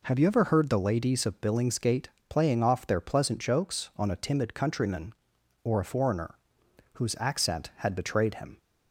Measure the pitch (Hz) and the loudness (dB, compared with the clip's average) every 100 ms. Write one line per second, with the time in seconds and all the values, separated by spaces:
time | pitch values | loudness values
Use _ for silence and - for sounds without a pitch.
0 | - 127 165 226 185 156 151 107 98 117 | -2 2 4 4 4 2 4 0 2 0
1 | 127 127 107 - 104 113 123 - 120 127 | 0 0 -2 -2 -2 0 0 0 0 0
2 | - _ _ 151 160 117 117 127 - 92 | -4 _ _ 0 2 4 2 2 0 -2
3 | - 139 143 113 - 131 190 - - - | 2 0 0 -2 0 0 0 -8 -10 -4
4 | 101 101 - 143 113 - 143 - 104 87 | -2 -2 -2 -2 -2 -2 -4 0 -2 -2
5 | 90 - _ _ _ _ 120 110 92 127 | -8 -16 _ _ _ _ 0 0 0 0
6 | 131 92 80 - _ _ _ _ _ - | 0 0 -6 -12 _ _ _ _ _ -6
7 | 117 - 120 - - 82 - - - 90 | -4 -2 -4 0 -2 -2 -8 -6 -4 -2
8 | - 107 110 - - - _ _ _ | -2 0 0 -2 -14 -18 _ _ _